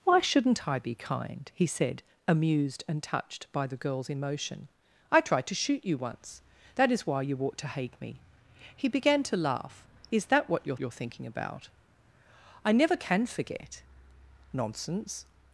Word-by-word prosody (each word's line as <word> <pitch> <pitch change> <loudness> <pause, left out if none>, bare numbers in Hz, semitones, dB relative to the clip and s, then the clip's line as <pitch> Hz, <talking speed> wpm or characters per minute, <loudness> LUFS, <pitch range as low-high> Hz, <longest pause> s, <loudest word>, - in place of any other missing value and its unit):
"Why 365 -1 +8
shouldn't 260 - +4
I 135 -3 +1
be 120 -1 -6
kind?" - - -6
he - - +2
said, - - -1 0.3
amused 155 -4 +3
and 155 -3 -3
touched - - -5
by 140 -2 -1
the 135 0 -8
girl's 130 0 -4
emotion. 140 0 -4 0.4
"I 320 - +10
tried - - +1
to 195 - -3
shoot 280 +7 +1
you 165 -6 +1
once. 125 -3 -9 0.3
That 265 0 +6
is 240 - +1
why 140 -4 0
you 135 0 -2
ought 135 +1 -3
to 150 - -5
hate 130 -4 -7
me." - - -11 0.6
He 275 - 0
began 285 +2 +5
to - - -1
laugh: - - -2 0.2
"Is 220 -5 +2
that 280 +2 +5
what 170 - 0
you're 135 - -3
you're 130 - -5
thinking 120 - -9
about?" - - -8 1.0
"I 215 - +5
never 320 +10 +7
can 205 - +2
forget" 65 - -7 0.7
"Nonsense. 130 - -4
150 Hz, 170 wpm, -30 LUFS, -, 1.0 s, I